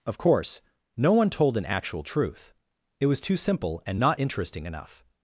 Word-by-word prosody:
Of - - -6
course, - - +2 0.3
no 145 +11 +3
one 220 -1 +5
told 145 -9 +2
an 100 - -3
actual - - -4
truth. - - -4 0.5
It 140 - +2
was 140 -1 +2
too 195 - -1
simple 165 - 0
and 95 +3 -4
not 130 +2 +3
interesting 90 - -3
enough. 75 -6 -13
135 Hz, 185 wpm, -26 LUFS, -, 0.5 s, one